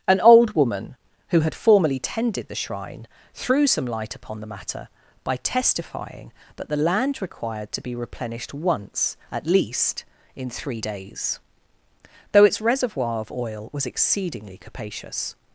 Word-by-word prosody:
An 190 0 +5
old 230 -1 +9
woman, 120 -6 0 0.3
who 170 -3 +4
had 160 0 -1
formerly 175 - +4
tended 225 - -3
the - - -10
shrine, - - -7 0.3
threw 280 +3 +2
some 240 - +3
light 110 -2 -5
upon 110 0 -11
the 105 - -10
matter, 110 - -8 0.3
by 130 - -2
testifying 255 - -1 0.2
that - - -10
the 150 - -1
land 205 - 0
required 110 - -7
to - - -3
be 125 -1 -7
replenished 120 +1 -7
once, 145 - -1 0.2
at - - -5
least, - - +2 0.3
in 130 -1 -7
three 120 -2 -6
days, 100 -3 -4 0.9
though 205 0 +10
its 205 - +4
reservoir 215 - 0
of 110 - -10
oil 110 -3 -7
was 145 -2 -2
exceedingly 125 - 0
capacious. 110 -1 -7
135 Hz, 145 wpm, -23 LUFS, -, 0.9 s, though